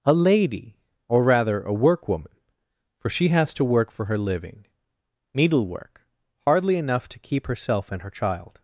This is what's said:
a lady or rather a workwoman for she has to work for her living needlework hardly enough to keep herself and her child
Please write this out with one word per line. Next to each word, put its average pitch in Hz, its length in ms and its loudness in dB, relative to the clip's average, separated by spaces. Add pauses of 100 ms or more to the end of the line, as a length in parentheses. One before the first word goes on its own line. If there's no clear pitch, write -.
a 147 120 4
lady 170 640 0 (280)
or 120 140 2
rather 117 400 2
a 104 120 -6
workwoman 107 600 0 (640)
for - 120 -6
she 175 180 0
has 160 260 2
to 139 120 0
work 120 260 0
for - 140 -8
her 104 120 -2
living 95 480 -6 (680)
needlework 131 720 -2 (380)
hardly 185 320 2
enough 131 320 -2
to - 100 -18
keep - 280 -4
herself - 460 -4
and 95 80 -8
her 98 100 -14
child 87 540 -6